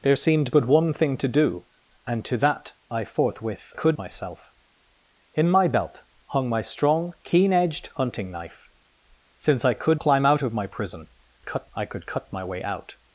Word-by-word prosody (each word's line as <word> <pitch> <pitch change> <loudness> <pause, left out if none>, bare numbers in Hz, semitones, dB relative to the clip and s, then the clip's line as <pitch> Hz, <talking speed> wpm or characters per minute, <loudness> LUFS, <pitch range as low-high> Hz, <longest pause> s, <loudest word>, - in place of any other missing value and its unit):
There 140 0 +5
seemed 150 -2 +4
but 150 -4 +4
one 155 +4 +4
thing 145 -4 0
to 135 - 0
do, 130 -10 +1 0.4
and 120 -2 -3
to 125 - -1
that 145 +4 0 0.2
I - - -3
forthwith 110 -2 -3
could 160 -1 +1
myself. - - -9 0.8
In 155 +3 +3
my 190 0 +5
belt - - -2 0.2
hung 135 -2 -1
my 115 -1 0
strong, 160 +8 0
keen 190 +3 +4
edged 175 -2 +1
hunting 120 -7 -3
knife. 85 -1 -12 0.7
Since 140 -6 +2
I 125 -2 +4
could 160 +6 +1
climb 140 -2 +4
out 145 +1 +5
of 125 -4 -1
my 105 -3 -3
prison, - - -8 0.4
cut - - -7
I - - -3
could - - -10
cut - - -7
my 95 -1 -6
way 90 0 -6
out. - - -7
140 Hz, 180 wpm, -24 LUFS, 115-160 Hz, 0.8 s, There